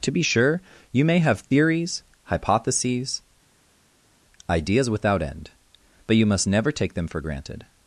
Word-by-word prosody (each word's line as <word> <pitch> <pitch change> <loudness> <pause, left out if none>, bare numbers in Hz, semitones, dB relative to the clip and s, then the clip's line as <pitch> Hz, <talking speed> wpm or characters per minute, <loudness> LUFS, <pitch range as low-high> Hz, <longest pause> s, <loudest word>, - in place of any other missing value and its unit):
To - - -1
be 170 - 0
sure, 150 +6 +3 0.3
you 135 +4 +3
may 165 +2 +4
have 155 -4 +2
theories, 165 +5 +1 0.2
hypotheses, 125 +1 -1 1.3
ideas 95 - +1
without 105 -4 0
end, 75 +1 -9 0.6
but 110 - +4
you 110 -1 +5
must 100 -1 +2
never 110 +9 +2
take 95 -10 -4
them 85 -2 -5
for - - -7
granted. 75 -4 -10
115 Hz, 145 wpm, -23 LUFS, 95-150 Hz, 1.3 s, you